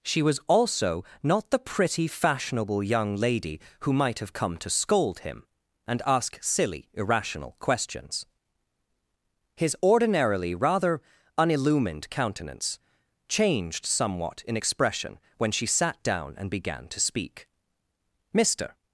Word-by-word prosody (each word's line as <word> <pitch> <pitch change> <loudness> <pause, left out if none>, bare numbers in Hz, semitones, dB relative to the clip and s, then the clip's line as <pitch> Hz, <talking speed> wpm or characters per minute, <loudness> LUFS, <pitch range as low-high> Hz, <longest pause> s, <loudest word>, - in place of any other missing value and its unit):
She 160 - +1
was 150 -2 +3
also 100 - +3 0.2
not 200 +8 +1
the 270 - +4
pretty, 175 -8 0
fashionable 125 -11 0
young 105 0 0
lady 100 -8 -1 0.2
who 140 - 0
might 135 -4 +1
have 105 -3 -9
come 85 - -3
to 80 - -9
scold - - +2
him, - - -11 0.4
and 120 +1 -2
ask 130 -3 +1
silly, - - 0
irrational - - -2
questions. - - -2 1.3
His 165 -3 +1
ordinarily 185 - +4
rather 175 - +2 0.4
unillumined 145 - +2
countenance - - -4 0.5
changed 145 - +1
somewhat 85 -3 -1
in 115 -1 -2
expression 110 - 0 0.2
when 110 -2 0
she 115 - 0
sat 165 +7 +2
down 90 - -2
and 100 0 -7
began 100 -3 -6
to - - -9
speak. - - -1 0.8
Mister. - - +2
120 Hz, 125 wpm, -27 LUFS, 100-165 Hz, 1.3 s, the